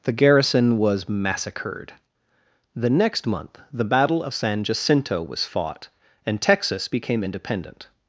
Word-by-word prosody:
The 130 - 0
garrison 130 -2 +5
was 105 -2 0
massacred. 100 -3 -4 0.8
The 120 +1 -1
next 205 - +2
month 110 - -5
the 120 -4 -3
battle 140 +9 +3
of 140 - -7
San 105 -4 -2
Jacinto 125 - +1
was 85 - -3
fought, - - -6 0.4
and 105 -1 -3
Texas 200 - +2
became 120 -3 -2
independent. 95 0 -7
120 Hz, 135 wpm, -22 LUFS, 105-140 Hz, 0.8 s, garrison